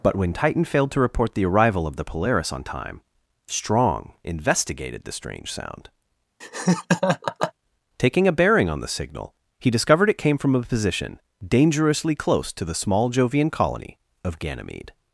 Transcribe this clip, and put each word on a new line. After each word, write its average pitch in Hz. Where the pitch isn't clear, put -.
But 98
when 90
Titan 156
failed 139
to -
report 120
the 101
arrival 98
of 73
the 76
Polaris 85
on 67
time, -
Strong 107
investigated 73
the 53
strange 50
sound. -
Taking 180
a 185
bearing 170
on 76
the 58
signal, 53
he 127
discovered 156
it -
came 147
from 135
a 123
position -
dangerously 151
close 123
to -
the 82
small 104
Jovian 131
colony -
of 85
Ganymede. 50